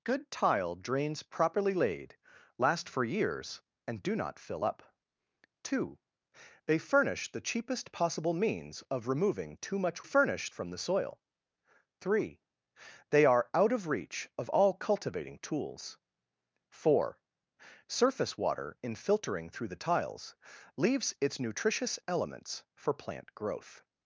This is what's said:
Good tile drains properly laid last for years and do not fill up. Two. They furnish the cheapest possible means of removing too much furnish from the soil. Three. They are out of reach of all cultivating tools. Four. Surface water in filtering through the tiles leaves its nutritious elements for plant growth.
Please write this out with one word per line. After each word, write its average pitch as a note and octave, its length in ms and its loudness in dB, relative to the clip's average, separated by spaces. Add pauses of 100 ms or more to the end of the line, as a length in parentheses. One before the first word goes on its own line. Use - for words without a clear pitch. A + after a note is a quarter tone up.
Good C#4 280 -2
tile G2 440 2
drains C3+ 460 -2
properly G3 540 0
laid F2+ 420 0 (400)
last D3 320 2
for B2+ 140 0
years A2+ 580 -2 (240)
and A2+ 160 -6
do G#3+ 140 -2
not G2 240 -4
fill F2+ 260 -4
up. - 320 -4 (680)
Two. C#3 380 -4 (680)
They D#3+ 120 4
furnish B3+ 500 2
the A#2 140 -8
cheapest - 480 -4
possible E3+ 420 0
means A#2+ 500 -2
of B2 260 -4
removing C3 480 0
too - 200 -6
much F3+ 300 -2
furnish B3 500 2
from F2+ 240 -8
the F2+ 60 -8
soil. D#3 440 -2 (800)
Three. F3+ 400 0 (680)
They D3 160 8
are B2 280 6
out G3+ 180 4
of G#3+ 140 -2
reach A2+ 500 -4
of B2 140 -6
all F#3+ 240 6
cultivating F2 640 -2
tools. - 640 -6 (680)
Four. A2 540 2 (680)
Surface - 480 2
water D2+ 460 -2
in A2+ 140 -6
filtering G2 540 0
through A#2 180 -6
the F2 160 -10
tiles G#2 500 -2 (420)
leaves A#3+ 440 0
its C#3 180 0
nutritious G#3+ 680 -2
elements - 560 -4 (120)
for - 160 -2
plant E2+ 440 -8
growth. - 480 -8 (220)